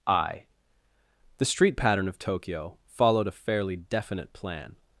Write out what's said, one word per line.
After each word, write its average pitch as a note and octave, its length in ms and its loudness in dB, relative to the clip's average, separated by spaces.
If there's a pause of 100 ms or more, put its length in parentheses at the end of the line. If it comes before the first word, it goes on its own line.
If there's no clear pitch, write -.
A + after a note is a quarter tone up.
I. D#2+ 360 0 (920)
The C3+ 80 0
street F#3 320 2
pattern G2+ 300 2
of F#2 100 -6
Tokyo E2+ 600 -6 (100)
followed A2+ 400 4
a F#2 40 -4
fairly G2+ 440 -4
definite F#2 580 -6
plan. D#2+ 420 -12 (240)